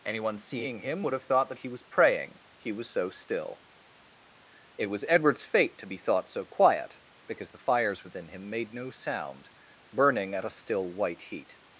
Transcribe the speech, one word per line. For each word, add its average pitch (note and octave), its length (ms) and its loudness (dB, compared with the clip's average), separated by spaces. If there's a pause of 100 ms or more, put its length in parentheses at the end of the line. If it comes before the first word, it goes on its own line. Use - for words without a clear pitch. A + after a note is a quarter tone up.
Anyone A2 320 -2
seeing A#2 440 -6
him E3 220 -4
would C#3 100 -2
have C3 120 -4
thought C3 240 4
that B2 120 -10
he C3 80 -10
was B2 140 -10
praying; G#2+ 580 4 (160)
he - 160 -6
was A2+ 160 -6
so F#2 220 0
still. - 540 -6 (1120)
It A2 100 -2
was G2+ 220 -4
Edward's D#3 360 4
fate F3 340 2
to G#2 80 -14
be F#2+ 100 -8
thought F#2+ 320 0
'so F#2+ 160 -6
quiet,' A2+ 540 4 (260)
because - 260 -8
the - 60 -20
fires A#2 460 0
within F2 240 -12
him F#2 220 -12
made A2 240 -6
no B2+ 160 -10
sound, D2+ 600 -8 (440)
burning A2 400 2
at F#2+ 120 -2
a G#2+ 40 -4
still F#2+ 440 -4
white F2+ 280 -2
heat. - 360 -14 (220)